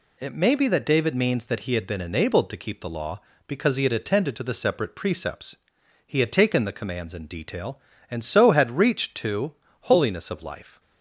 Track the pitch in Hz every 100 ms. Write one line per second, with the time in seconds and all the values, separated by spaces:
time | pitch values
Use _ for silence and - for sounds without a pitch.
0 | _ _ 135 147 190 277 269 170 117 156
1 | 156 127 123 123 - 117 - 117 98 101
2 | 87 104 233 202 - 92 - 98 85 80
3 | 76 92 _ _ - 139 147 131 135 113
4 | - 202 160 113 123 117 107 - 107 -
5 | 202 180 - - - - _ _ _ _
6 | _ 139 117 - 214 160 101 - 98 87
7 | 85 87 78 82 80 87 101 139 _ _
8 | _ 117 - 202 240 151 123 127 226 -
9 | - - 113 104 147 _ _ _ - 175
10 | 131 87 - 85 80 73 - _ _ _